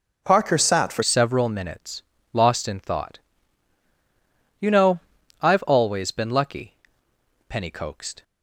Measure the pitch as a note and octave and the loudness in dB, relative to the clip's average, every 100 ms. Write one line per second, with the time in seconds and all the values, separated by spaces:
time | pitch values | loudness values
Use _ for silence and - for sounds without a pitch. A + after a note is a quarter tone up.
0 | _ _ - F#3+ G#3 E3 - E3+ B2 - | _ _ 2 2 2 0 2 0 0 -4
1 | A2 - A#2+ B2+ A#2+ G#2 F2 - - - | -2 0 2 0 -2 -4 -8 -12 -16 -18
2 | _ _ _ A#2 A#2 B2 - G2 - E2 | _ _ _ 2 4 2 -6 -10 -6 -6
3 | G1+ - _ _ _ _ _ _ _ _ | -6 -16 _ _ _ _ _ _ _ _
4 | _ _ _ _ _ _ G#3 G#3 F#3+ F3+ | _ _ _ _ _ _ 2 4 4 2
5 | _ _ _ _ D#3 F#3+ - C3+ A2+ G2+ | _ _ _ _ 2 2 4 2 2 -2
6 | F#2+ - A2 B2+ C#3 - A#2 _ _ _ | -6 -6 -2 -2 -2 -8 -14 _ _ _
7 | _ _ _ _ _ B2 E2+ - D#2 - | _ _ _ _ _ -8 -8 -8 -12 -10
8 | - - _ _ | -16 -16 _ _